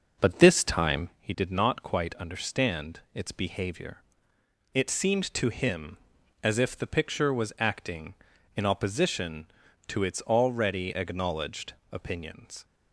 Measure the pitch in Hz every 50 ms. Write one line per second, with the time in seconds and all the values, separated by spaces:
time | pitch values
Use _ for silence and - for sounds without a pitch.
0 | _ _ _ _ - 95 - - 170 185 - - - - - - 85 78 71 71
1 | 85 - _ _ _ - 95 - 95 87 95 95 104 123 151 - - - - 90
2 | 85 85 - - 95 82 85 - - - - 135 131 120 87 78 73 80 85 -
3 | - _ _ - 92 - - - 95 85 - - 92 90 85 - 82 80 - -
4 | _ _ _ _ _ _ _ _ _ _ _ _ _ _ _ 131 131 - - -
5 | - 190 196 196 185 - _ - - 117 - - - 120 92 80 78 76 - -
6 | _ _ _ _ _ _ _ _ - 110 107 113 127 - - - 151 - - 160
7 | 151 - - - 151 143 135 120 113 101 - - 113 110 101 - _ - 87 80
8 | 78 82 - _ - _ _ _ _ _ _ - 101 101 98 - - 98 98 135
9 | 180 175 - - 92 82 80 78 78 _ _ _ _ - _ _ _ - - 107
10 | 98 92 - - - - 113 117 123 127 123 117 110 98 95 92 90 92 - 90
11 | 92 87 87 90 92 90 78 80 76 69 - - - - - _ _ _ - -
12 | - - 95 85 78 80 - - - _ - - - _ _ _ _ _